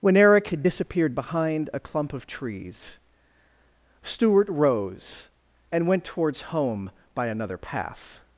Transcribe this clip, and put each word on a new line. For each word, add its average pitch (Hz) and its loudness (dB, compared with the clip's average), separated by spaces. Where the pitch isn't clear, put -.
When 190 4
Eric 208 8
had 147 -4
disappeared 165 0
behind 156 -2
a 135 -6
clump 151 -6
of 131 -10
trees, 95 -12
Stuart 202 4
rose 120 -2
and 170 0
went 185 2
towards 156 -2
home 113 -4
by 123 -2
another 107 -4
path. - -10